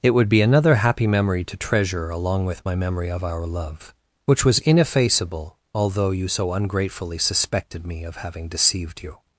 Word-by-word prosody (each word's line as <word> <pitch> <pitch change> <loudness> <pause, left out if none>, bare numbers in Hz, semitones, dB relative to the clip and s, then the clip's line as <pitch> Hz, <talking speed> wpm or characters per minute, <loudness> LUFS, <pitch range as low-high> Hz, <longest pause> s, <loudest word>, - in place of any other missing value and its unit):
It 125 - +5
would 120 -3 +3
be 110 0 +5
another 150 +8 +5
happy 120 0 +1
memory 100 -3 0
to 100 - -12
treasure 95 -5 -2
along 90 +3 -3
with 90 -2 -7
my 95 -2 -3
memory 90 -1 -4
of 90 +1 -7
our 85 -1 -6
love, 85 -2 -10 0.3
which 140 -2 +4
was 130 -3 +5
ineffaceable, 120 - +2 0.2
although 100 -2 -1
you 95 0 -4
so 95 -1 -2
ungratefully 95 -3 -4
suspected 85 +1 -1
me 85 -1 -10
of 85 0 -12
having 85 -1 -11
deceived 85 0 +1
you." - - -15
95 Hz, 180 wpm, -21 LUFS, 85-105 Hz, 0.3 s, It